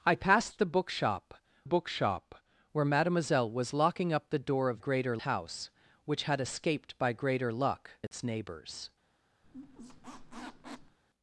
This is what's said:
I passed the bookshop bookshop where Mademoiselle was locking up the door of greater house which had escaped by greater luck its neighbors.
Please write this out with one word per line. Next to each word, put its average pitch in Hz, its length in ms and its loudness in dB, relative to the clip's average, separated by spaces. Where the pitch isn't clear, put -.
I 175 120 6
passed 196 420 2
the 208 80 4
bookshop 147 680 -2
bookshop 135 720 -2
where 151 140 2
Mademoiselle 147 640 4
was 120 220 -2
locking 165 400 2
up 147 160 -2
the 151 100 0
door 131 300 2
of 117 140 -4
greater 127 420 0
house 107 520 -4
which 147 200 -2
had 143 160 0
escaped - 580 -4
by 123 140 2
greater 127 400 0
luck 120 500 -2
its - 220 -10
neighbors. 110 680 -8